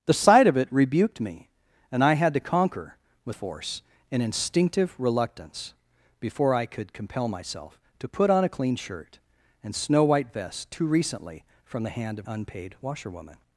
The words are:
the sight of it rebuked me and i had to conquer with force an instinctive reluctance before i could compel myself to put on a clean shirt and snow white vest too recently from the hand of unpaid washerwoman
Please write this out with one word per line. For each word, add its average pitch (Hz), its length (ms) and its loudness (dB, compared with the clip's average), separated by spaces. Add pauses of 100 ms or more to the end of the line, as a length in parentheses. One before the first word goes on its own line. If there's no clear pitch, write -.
the 160 60 4
sight 226 340 8
of 139 100 4
it 131 140 0
rebuked 139 500 2
me 95 280 -8 (420)
and 127 120 2
i 147 120 6
had 160 180 2
to 139 60 -2
conquer 170 580 -2 (260)
with 113 120 -8
force - 520 -10 (280)
an 123 120 -2
instinctive 175 760 0
reluctance 117 760 -2 (460)
before 135 340 0
i 117 120 0
could 107 260 -10
compel 120 360 -6
myself 90 520 -10 (200)
to 127 80 -10
put 196 220 2
on 190 140 4
a 175 60 0
clean 127 260 -2
shirt - 440 -14 (440)
and 107 100 -8
snow 147 300 2
white 143 300 0
vest - 360 -10
too - 160 -4
recently 120 580 -2 (200)
from 113 200 -6
the 107 60 -4
hand 110 300 -6
of 101 80 -14
unpaid 104 540 -10
washerwoman 90 560 -10 (200)